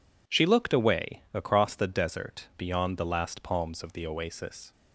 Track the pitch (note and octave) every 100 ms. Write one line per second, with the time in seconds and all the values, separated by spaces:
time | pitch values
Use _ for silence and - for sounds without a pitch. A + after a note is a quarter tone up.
0 | _ _ _ - E3 A#3 - C3+ A2 E2+
1 | - - _ G#2 - G#2 G#2 - F#2+ F#2
2 | E2+ - - - - - F2+ F2+ F2+ F2+
3 | E2+ F2 E2+ - - F2+ D#2+ E2 E2 E2+
4 | D#2+ D#2+ E2 - - - - _ _